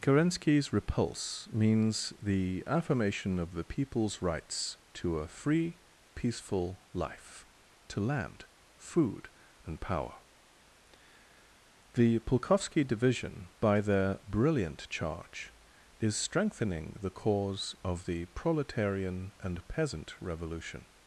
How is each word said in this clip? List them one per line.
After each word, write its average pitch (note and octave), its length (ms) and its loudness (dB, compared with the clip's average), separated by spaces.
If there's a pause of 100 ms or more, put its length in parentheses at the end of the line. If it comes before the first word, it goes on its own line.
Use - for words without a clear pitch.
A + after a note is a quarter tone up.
Kerensky's D3 720 4
repulse - 760 0
means A2 680 4
the F#2+ 460 0
affirmation A2+ 720 0
of F2 140 -2
the E2+ 120 -4
people's A2+ 560 -2
rights - 580 -4 (180)
to E2 240 -2
a D#2 80 -6
free, E3 500 -2 (380)
peaceful F#2+ 640 -2 (100)
life, - 540 -6 (440)
to - 100 -4
land, G#2 460 -2 (300)
food - 540 0 (340)
and D#2+ 160 -8
power. C#2 420 -6 (1700)
The A#2 240 6
Pulkovsky - 680 2
division, A#2+ 680 0 (100)
by G#2 200 6
their G2 480 2
brilliant G#2 640 0
charge, - 640 -6 (460)
is G#2+ 160 0
strengthening A2 840 -2
the F#2+ 120 -2
cause G2 720 -2
of F2+ 240 -4
the E2+ 220 -4
proletarian G2 1120 -2
and F2+ 280 -6
peasant - 540 -4
revolution. E2 680 -8 (180)